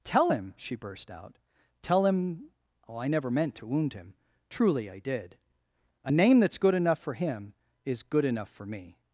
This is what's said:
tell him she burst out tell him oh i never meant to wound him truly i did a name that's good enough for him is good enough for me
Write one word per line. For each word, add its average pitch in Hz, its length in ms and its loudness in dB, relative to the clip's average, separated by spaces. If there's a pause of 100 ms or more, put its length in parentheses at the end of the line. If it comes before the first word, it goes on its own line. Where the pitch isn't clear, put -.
tell 339 300 2
him 98 260 -4
she - 180 -10
burst 101 360 -14
out 87 280 -18 (440)
tell 190 240 4
him 185 440 -2 (360)
oh 113 100 -14
i 123 120 -4
never 143 220 0
meant 143 260 0
to 110 100 -16
wound 143 260 -2
him 98 220 -18 (340)
truly 139 400 0
i 92 100 -14
did 110 380 -6 (680)
a 135 80 -2
name 214 300 6
that's 190 180 2
good 190 180 4
enough 170 240 2
for 135 160 -8
him 107 400 -6 (300)
is 123 180 -4
good 151 220 0
enough 113 240 -2
for - 180 -18
me 92 320 -12 (160)